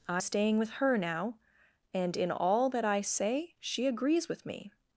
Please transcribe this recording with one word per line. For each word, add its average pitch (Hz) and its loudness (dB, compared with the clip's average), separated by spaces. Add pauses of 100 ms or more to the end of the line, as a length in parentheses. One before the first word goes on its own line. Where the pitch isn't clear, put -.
I 180 -2
staying 214 2
with 220 0
her 269 2
now, 175 -2 (540)
and 180 0
in 175 0
all 214 2
that 240 -2
I 202 2
say, 247 -2
she - -2
agrees 277 0
with - -6
me. - -12 (260)